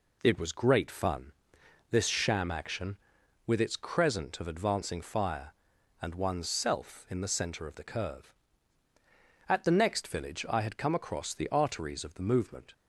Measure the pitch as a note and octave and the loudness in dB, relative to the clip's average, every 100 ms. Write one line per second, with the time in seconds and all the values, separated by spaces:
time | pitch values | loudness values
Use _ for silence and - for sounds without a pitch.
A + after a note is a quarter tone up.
0 | _ _ B2 E2+ E2 - A#2+ B2+ - - | _ _ 4 4 -4 0 4 6 4 -2
1 | F#2+ C#2 C2 _ _ _ - _ _ A#2 | -2 -2 -8 _ _ _ -20 _ _ 2
2 | - - - G#2 F2+ D#2+ - - F#2 G2 | 2 0 2 2 0 -4 -6 -6 -6 -8
3 | _ _ _ _ - A2+ A2 - - - | _ _ _ _ -2 2 2 -2 -2 2
4 | E3 G2+ C#2+ - E2+ E2 G#2 G2+ - F2 | 2 0 -6 -8 -8 -2 0 0 -2 -8
5 | - A2+ F#2+ D2+ C#2+ _ _ _ _ _ | -2 0 0 -2 -8 _ _ _ _ _
6 | F2 E2+ F#2+ F2+ E2 - - - - - | -8 -2 -2 -2 -4 -2 0 0 -4 -20
7 | - F#2 G2 - F2 - D#2 - - A#2+ | -8 -4 -2 2 0 0 -8 -10 -6 -2
8 | F#2+ C2+ - _ _ _ _ _ _ _ | -2 -4 -16 _ _ _ _ _ _ _
9 | _ _ _ _ - F#3+ - F3+ A3 - | _ _ _ _ 0 2 6 6 4 0
10 | - E2 C#2 D#2 - A2+ G#2+ - C#3+ E3 | -6 -6 -6 -8 -2 0 0 -2 -2 -2
11 | - D#2 - - D#2 C#3+ D3 - D2+ C#2+ | -2 -6 -6 -4 0 2 2 -2 -6 -6
12 | D2+ - F#2 B2 - C2 - - | -10 -4 2 2 2 -8 -18 -20